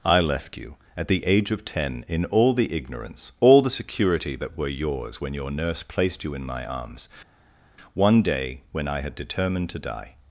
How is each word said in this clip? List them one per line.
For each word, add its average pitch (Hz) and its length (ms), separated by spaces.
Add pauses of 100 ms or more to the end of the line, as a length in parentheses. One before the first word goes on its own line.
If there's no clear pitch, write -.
I 87 160
left 73 380
you, 55 180 (220)
at 85 100
the 95 180
age 101 260
of 107 120
ten, 65 440
in 85 180
all 117 280
the 117 200
ignorance, 62 680
all 135 220
the 127 80
security 87 640
that 65 220
were 76 100
yours 69 540
when 69 120
your 69 160
nurse 82 340
placed - 400
you 76 100
in 67 120
my 64 200
arms, 60 420 (880)
one 107 280
day 65 400 (100)
when 76 160
I 73 120
had 69 140
determined 90 560
to - 80
die. 53 380 (140)